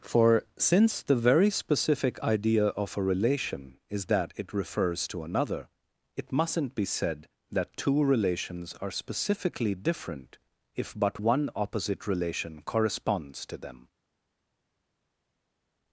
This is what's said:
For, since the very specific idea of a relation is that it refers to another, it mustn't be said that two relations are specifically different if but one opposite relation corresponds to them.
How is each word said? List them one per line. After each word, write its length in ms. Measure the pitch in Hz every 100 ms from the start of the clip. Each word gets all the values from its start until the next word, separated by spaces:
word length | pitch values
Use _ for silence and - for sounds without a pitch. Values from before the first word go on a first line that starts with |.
For, 420 | - 120 113 113 - -
since 440 | - 185 220 -
the 140 | -
very 340 | 127 117 143 202
specific 720 | - - 143 - 147 127 -
idea 460 | 117 110 110 110 104
of 300 | - 101 -
a 60 |
relation 720 | 95 92 113 139 - 71 67 65 _
is 160 | 101 92
that 260 | 101 85 -
it 160 | 98
refers 540 | 101 90 - 92 85 -
to 140 | 92
another, 440 | 80 104 135 82 - _ _ _ _ -
it 160 | -
mustn't 400 | 135 165 170 135
be 120 | -
said 420 | 98 - 90 76 76 _ _
that 260 | 95 87 -
two 260 | 143 143
relations 680 | 139 127 98 87 - 87 85 -
are 100 | 98
specifically 840 | - - 107 - 202 165 - 110
different 640 | 95 110 170 - 73 65 - _ _ _
if 180 | - 113
but 280 | 107 101 -
one 300 | 107 131 143
opposite 520 | 101 101 107 98 92 -
relation 540 | 92 85 80 85 76
corresponds 840 | - 113 110 - - 98 69 - -
to 100 | 78
them. 300 | 71 62 64 _ _ _ _ _ _ _ _ _ _ _ _ _ _ _ _ _ _ _ _